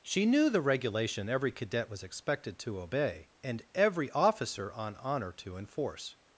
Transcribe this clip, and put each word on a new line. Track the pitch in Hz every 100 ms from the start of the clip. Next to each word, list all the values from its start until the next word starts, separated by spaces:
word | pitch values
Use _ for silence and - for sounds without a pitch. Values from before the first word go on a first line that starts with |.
She | - 185
knew | 214 285 302
the | 208
regulation | 139 135 123 107 113 - 101
every | 131 135
cadet | - 120 120 110
was | 101
expected | 95 - - 143 113 87
to | - 98
obey | 87 139 139 82 - _
and | 135 113 -
every | - 214 170 135
officer | 143 196 214 113 - 98
on | - 107 104
honor | 131 143 95
to | - - 92
enforce. | 104 - 127 78 - - _